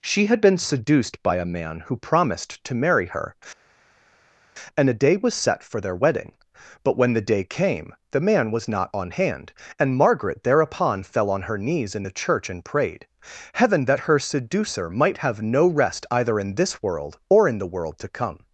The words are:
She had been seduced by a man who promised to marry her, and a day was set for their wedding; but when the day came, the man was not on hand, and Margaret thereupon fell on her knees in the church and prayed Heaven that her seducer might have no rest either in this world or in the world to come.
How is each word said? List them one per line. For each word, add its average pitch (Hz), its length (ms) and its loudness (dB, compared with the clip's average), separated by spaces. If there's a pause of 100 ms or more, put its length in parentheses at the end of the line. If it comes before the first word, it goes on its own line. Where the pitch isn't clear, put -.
She - 220 2
had 220 160 2
been 190 160 6
seduced 143 640 0
by 87 140 0
a 90 100 -2
man 82 360 -6
who - 140 -6
promised - 680 -2
to - 100 -6
marry 123 320 2
her, - 300 -8 (1400)
and 139 140 4
a 123 60 2
day 139 240 4
was 226 160 0
set - 280 -2
for - 160 -10
their 95 160 -4
wedding; 135 380 0 (500)
but - 140 2
when 123 160 4
the 113 80 2
day 104 240 0
came, 139 500 -4 (180)
the 143 100 0
man 175 280 2
was 113 180 -4
not 101 260 -2
on 92 160 -6
hand, 95 440 -4 (280)
and 135 160 2
Margaret 143 480 2
thereupon 143 580 2
fell 101 300 -2
on 98 100 -2
her 104 160 -6
knees 117 380 -4
in 101 80 -6
the 98 100 -8
church - 380 -4
and 90 160 -10
prayed 120 420 -4 (460)
Heaven 202 320 2
that 135 240 0
her 147 100 4
seducer 127 720 -4
might 135 260 0
have 110 260 -4
no 131 260 2
rest 143 440 0
either 120 260 2
in 98 180 -4
this - 260 -2
world 78 360 -4 (120)
or 202 180 6
in 110 120 -2
the 92 120 -6
world 82 280 -6
to - 100 -10
come. 104 300 -8 (140)